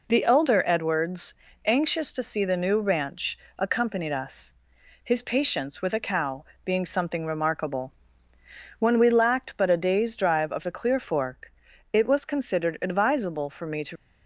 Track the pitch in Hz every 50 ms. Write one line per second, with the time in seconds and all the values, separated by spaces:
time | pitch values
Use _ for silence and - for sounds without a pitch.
0 | _ _ 226 233 - - 247 294 320 294 226 190 - - 175 165 160 160 160 156
1 | 165 175 185 175 - - - _ - - - _ _ 208 233 277 311 302 - 320
2 | 302 - - - 233 - - 214 202 185 185 180 175 185 202 214 208 202 180 156
3 | 143 139 - - - - - - - - _ - 196 - - 233 240 220 - 185
4 | 165 156 143 135 131 135 - - - - _ _ _ _ _ _ _ - - _
5 | _ - 240 240 - - 233 269 294 - - 160 135 143 - - - 185 220 226
6 | - - 196 175 151 139 135 135 - - - _ _ 185 185 185 180 - - 196
7 | 175 165 - 165 160 160 160 156 156 156 160 - 156 147 139 127 127 131 _ _
8 | _ _ _ _ _ _ _ _ _ - - - - - - _ 220 226 240 226
9 | 233 240 240 226 226 233 247 262 _ - - - 202 180 175 165 175 185 185 202
10 | 226 226 220 - 196 175 160 156 156 156 - 165 - 180 - - - 240 262 262
11 | - - 170 147 131 127 127 _ - - _ _ _ _ - - _ _ - 214
12 | 220 226 269 285 - - 294 285 254 - 196 175 165 170 160 - - 185 180 196
13 | 208 240 294 277 208 180 160 151 143 143 - - 175 160 151 151 151 - 165 -
14 | _ _ _ _ _